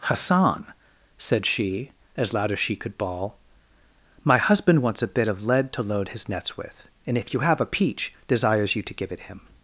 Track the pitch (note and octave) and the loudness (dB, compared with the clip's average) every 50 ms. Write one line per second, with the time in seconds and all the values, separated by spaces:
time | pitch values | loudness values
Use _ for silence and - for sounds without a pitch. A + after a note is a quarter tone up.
0 | - - - - - - F#3 F#3 F#3+ B2 - - - - - _ _ _ _ _ | 0 0 0 0 2 2 4 4 4 2 0 -2 -10 -16 -20 _ _ _ _ _
1 | _ _ _ _ - - B2 G#2+ G2 - - - G#2+ F#2+ F#2+ G2+ C3+ - _ _ | _ _ _ _ -2 0 0 0 2 -2 -2 0 -2 -2 -2 -4 -8 -10 _ _
2 | _ _ _ - B2 - - G#2 G#2 G#2 G2+ - - - G#2+ - - G#2+ G2+ - | _ _ _ -4 -2 0 0 0 0 0 -2 -2 -2 -4 -4 -4 -6 -10 -6 -4
3 | G#2 F#2 F2+ F2+ F#2+ A2 - _ _ _ _ _ _ _ _ _ _ _ _ _ | -4 -4 -4 -4 -6 -6 -8 _ _ _ _ _ _ _ _ _ _ _ _ _
4 | _ _ _ - _ D3+ B2+ B2 - - G#3 G3 - - E3+ D3+ B2 A#2 G#2 - | _ _ _ -4 _ 4 4 4 6 4 4 4 6 4 4 6 4 2 0 0
5 | A#2+ G2+ - B2+ A2+ A2 G2+ F#2+ G#2 A2+ B2+ C3 C3 C3 - - A2+ G2+ G#2 G2+ | -4 0 0 0 2 2 0 -2 0 2 2 2 2 0 -4 -6 -4 -2 -2 -2
6 | G2 - - A2 - - G2 E2+ - - - - - - - - - - _ _ | -2 -4 -6 -10 -6 -6 -6 -6 -6 -8 -8 -8 -12 -12 -14 -20 -20 -20 _ _
7 | _ - A#2+ B2 A#2 - - A#2+ C3+ E3+ D#3+ - C#3+ - - - G3+ C#3+ - - | _ -2 -2 -2 -2 -2 -4 0 2 0 2 0 0 -4 0 0 0 0 0 -4
8 | - - - - _ - B2+ A#2 C3 A2 A2 G#2+ G#2 G2+ - A2 F#2 - - - | -8 -10 -10 -18 _ 0 2 2 4 4 4 2 2 0 -2 -4 -4 -6 -6 -6
9 | G2 F2+ F2+ - - - F#2+ G2 - - - - | -6 -8 -8 -12 -12 -16 -18 -18 -18 -20 -20 -20